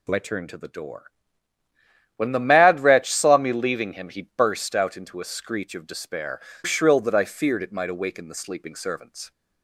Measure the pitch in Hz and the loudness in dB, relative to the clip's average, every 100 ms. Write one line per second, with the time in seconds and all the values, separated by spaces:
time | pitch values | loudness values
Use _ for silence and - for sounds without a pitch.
0 | - 98 - 104 85 87 78 87 73 53 | -4 -6 -4 -10 -10 -16 -16 -14 -14 -14
1 | _ _ _ _ _ _ _ _ _ _ | _ _ _ _ _ _ _ _ _ _
2 | _ - 117 127 123 151 180 160 139 131 | _ -6 -4 -2 4 8 8 6 6 6
3 | - - 156 143 135 117 127 120 104 90 | 4 0 6 6 4 -2 -2 -4 -6 -8
4 | 90 98 90 - 113 95 - 104 95 - | -14 -14 -12 0 0 0 -4 -2 -2 -4
5 | 92 90 87 - - 113 90 92 80 - | -14 -12 -10 -12 -8 -8 -8 -14 -14 -16
6 | - 85 76 65 - - - - 160 139 | -10 -10 -8 -12 -16 -12 -6 2 4 4
7 | 113 104 95 - 147 113 85 98 90 90 | 2 0 -2 -4 -2 -2 -6 -6 -6 -6
8 | 95 90 82 78 - 92 80 80 98 82 | -8 -8 -14 -14 -10 -12 -12 -10 -10 -10
9 | - - - _ _ _ | -12 -18 -18 _ _ _